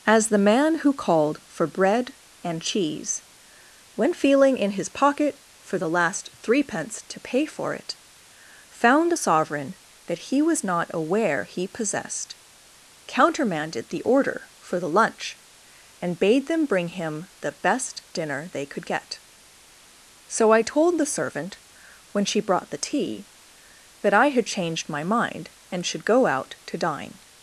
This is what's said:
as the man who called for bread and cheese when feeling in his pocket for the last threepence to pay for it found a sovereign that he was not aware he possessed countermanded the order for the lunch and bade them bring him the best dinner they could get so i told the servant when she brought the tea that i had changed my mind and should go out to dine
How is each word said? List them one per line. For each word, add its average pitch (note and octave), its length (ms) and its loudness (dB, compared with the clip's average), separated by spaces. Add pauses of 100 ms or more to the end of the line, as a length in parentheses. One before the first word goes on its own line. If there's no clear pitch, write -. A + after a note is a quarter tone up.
as A3 240 4
the G#3 100 4
man C4+ 400 4
who C#4+ 140 4
called D#3+ 520 0
for - 220 -2
bread G3 480 0 (280)
and E3 180 -6
cheese - 640 -4 (720)
when C4+ 200 0
feeling C#4 440 4
in G3+ 140 0
his G3 180 -6
pocket C#4+ 520 0 (180)
for - 180 -6
the E3+ 120 -2
last E3+ 420 0 (100)
threepence A3+ 640 -2
to - 160 -14
pay C4+ 260 -2
for D3 300 -6
it - 220 -12 (720)
found D#4 440 4
a F4 40 2
sovereign D#3 600 0 (320)
that - 220 -8
he C4+ 120 2
was D#4 220 2
not F3 300 -2
aware E3 500 0
he - 240 -6
possessed - 720 -8 (680)
countermanded G#3 840 0
the - 140 -6
order - 480 2 (100)
for - 180 -4
the E3+ 100 -4
lunch - 480 0 (640)
and F3+ 180 -4
bade C4 280 4
them E4 180 0
bring F3+ 240 0
him E3 380 -8 (140)
the D3+ 100 -4
best - 520 -2 (100)
dinner D#3 400 -6
they C#3+ 120 -6
could - 220 -12
get - 320 -6 (1120)
so A3 240 4
i A3+ 100 6
told D#4+ 340 2
the D#4 80 0
servant D3 540 -6 (540)
when G#3 120 2
she - 140 0
brought G3+ 320 0
the D3+ 60 -8
tea F#3 500 -4 (760)
that G3+ 100 2
i A#3+ 160 6
had B3 180 0
changed E3 420 -6
my D3+ 140 -6
mind F#3 480 -4 (220)
and F3+ 120 -6
should - 200 -8
go A#3+ 200 4
out C3+ 300 -2 (120)
to - 100 -8
dine E3 420 -6 (240)